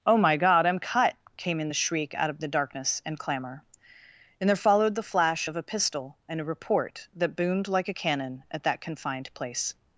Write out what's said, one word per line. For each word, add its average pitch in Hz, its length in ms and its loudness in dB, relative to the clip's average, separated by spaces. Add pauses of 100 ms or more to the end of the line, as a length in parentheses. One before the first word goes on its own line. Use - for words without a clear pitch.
"Oh, 226 140 6
my 165 180 6
God, 165 300 6
I'm 180 140 2
cut!" - 360 2 (220)
came 170 220 -4
in 156 100 -2
the 151 80 -4
shriek 156 400 -2
out 156 160 0
of 151 80 -10
the 151 80 -6
darkness 143 580 -4
and 156 140 -6
clamor; 135 460 -6 (760)
and 190 80 2
there 202 60 6
followed 208 400 4
the 208 80 -4
flash 165 460 0
of 156 100 -6
a 165 60 -4
pistol 147 640 -4
and 160 120 -6
a 156 40 -6
report - 720 -2
that 170 220 -2
boomed 185 320 0
like 185 200 0
a 190 60 -6
cannon 135 560 -4
at 160 140 -8
that 135 180 -2
confined 135 540 -8
place. - 400 -8 (220)